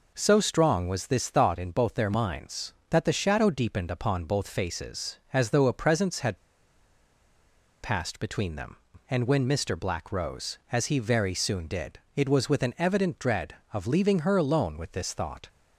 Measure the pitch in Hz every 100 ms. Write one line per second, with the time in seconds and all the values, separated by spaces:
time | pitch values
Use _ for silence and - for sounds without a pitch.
0 | _ - - 214 - - 160 95 90 95
1 | - 127 - 151 113 87 90 104 117 -
2 | 104 107 107 76 - - - _ _ 165
3 | 170 - 196 208 214 139 113 104 87 -
4 | 113 92 80 101 - - 90 - 58 -
5 | - - _ 131 117 147 131 - 156 160
6 | 190 - 120 95 _ _ _ _ _ _
7 | _ _ _ _ _ _ _ _ - 101
8 | 82 - - - 95 73 65 - _ -
9 | _ 127 120 139 123 143 - 87 95 85
10 | - 95 80 64 - - _ 120 - 143
11 | 107 117 98 90 - 98 82 95 76 -
12 | _ - 135 139 - 139 127 - 175 196
13 | 185 - 127 101 76 - _ 107 92 160
14 | 202 196 156 196 139 156 92 78 80 -
15 | - - 80 65 - _ _